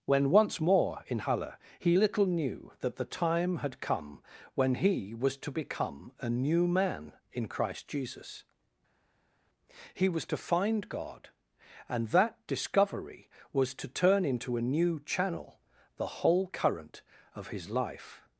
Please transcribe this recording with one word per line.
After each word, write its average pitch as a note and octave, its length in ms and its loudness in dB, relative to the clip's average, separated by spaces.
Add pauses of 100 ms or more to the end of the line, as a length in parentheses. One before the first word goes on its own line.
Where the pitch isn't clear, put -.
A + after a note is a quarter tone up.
When C#3 260 4
once G3+ 280 4
more D#3 480 2
in A#2+ 120 -2
Halle, G#2 340 -2 (260)
he F3 160 4
little G3+ 360 4
knew E3 520 -2
that - 180 -4
the - 80 -2
time E3+ 520 0
had C3+ 240 -6
come D2+ 420 -4 (320)
when C3 200 4
he A#2+ 400 0
was B2+ 220 0
to - 140 -8
become A2 680 -4
a A#2 100 -2
new D3 380 2
man E3+ 460 -2 (180)
in A#2 160 -4
Christ - 400 -4
Jesus. - 560 -8 (1500)
He F#3 140 0
was E3 200 -2
to C#3+ 100 -2
find G3+ 500 0
God, F#2+ 420 -8 (600)
and A#2 200 -2
that G3 380 2
discovery A2 840 0 (220)
was C3 240 2
to - 120 -10
turn F#3+ 380 4
into B2+ 300 0
a A#2 60 0
new D#3 380 0
channel E3+ 600 -4 (380)
the G2+ 100 -4
whole F3+ 400 2
current F#2 580 -4 (320)
of G2+ 140 -10
his F#2 220 -6
life. G#2+ 520 -6 (160)